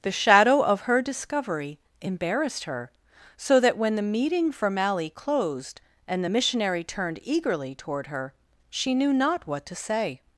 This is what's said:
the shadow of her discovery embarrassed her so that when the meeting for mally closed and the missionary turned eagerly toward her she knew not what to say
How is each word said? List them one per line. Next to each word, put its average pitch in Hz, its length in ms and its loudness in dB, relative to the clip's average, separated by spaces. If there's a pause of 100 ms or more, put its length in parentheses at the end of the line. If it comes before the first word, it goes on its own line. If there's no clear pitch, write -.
the 196 80 -2
shadow 220 520 6
of 202 180 2
her 254 220 2
discovery 190 760 -6 (220)
embarrassed 196 640 -2
her 123 280 -8 (460)
so 269 220 4
that 247 180 4
when 220 180 0
the 208 160 -2
meeting 311 400 0
for 214 200 -2
mally 190 400 -2
closed 175 680 -4 (280)
and 185 180 -2
the 180 100 -2
missionary 208 520 0
turned 170 360 -6
eagerly 165 540 -2
toward 143 320 -8
her 135 260 -6 (360)
she - 260 -2
knew 277 160 2
not 285 340 0
what 143 200 -6
to 175 100 -12
say 208 460 -4 (160)